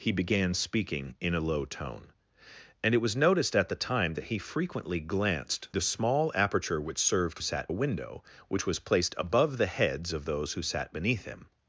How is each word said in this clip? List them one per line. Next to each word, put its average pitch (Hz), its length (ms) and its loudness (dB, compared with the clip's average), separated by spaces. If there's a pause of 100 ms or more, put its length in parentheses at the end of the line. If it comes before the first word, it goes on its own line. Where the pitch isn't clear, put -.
He 113 100 0
began 95 440 2
speaking 73 640 -2
in 87 140 0
a 82 40 2
low 80 240 0
tone, 65 440 -8 (760)
and 117 140 4
it 117 60 6
was 110 140 0
noticed 160 400 4
at 98 140 4
the - 60 0
time 92 400 0
that - 180 -4
he 107 60 -2
frequently 113 600 -4
glanced 87 720 -2
the - 100 0
small 139 540 0
aperture 95 440 2
which 78 200 -4
served 90 400 2
sat - 280 -4
a - 40 -8
window 90 520 -2 (260)
which 98 160 0
was 87 140 0
placed - 400 2
above 123 400 2
the 107 80 4
heads 82 480 0
of 73 100 -4
those 73 300 -2
who 73 80 -4
sat 71 280 -4
beneath 98 360 -2
him. - 220 -14 (200)